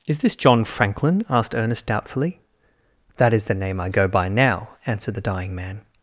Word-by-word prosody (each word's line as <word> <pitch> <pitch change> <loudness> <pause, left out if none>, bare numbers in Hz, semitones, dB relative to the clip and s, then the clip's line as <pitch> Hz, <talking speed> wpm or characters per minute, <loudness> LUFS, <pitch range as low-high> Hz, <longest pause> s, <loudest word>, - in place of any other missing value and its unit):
"Is 150 -1 -2
this 235 - +2
John 120 -4 +5
Franklin?" 145 - 0
asked 120 -2 +1
Ernest 115 0 -1
doubtfully. 135 - -3 0.8
"That 120 -2 +5
is 105 -2 0
the - - 0
name 95 -1 -5
I 90 +1 -4
go 95 0 +3
by 90 -1 0
now," 120 0 +2 0.2
answered 110 -2 -2
the 95 -2 -8
dying 95 -1 -4
man. 95 +3 -10
110 Hz, 190 wpm, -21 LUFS, 95-125 Hz, 0.8 s, John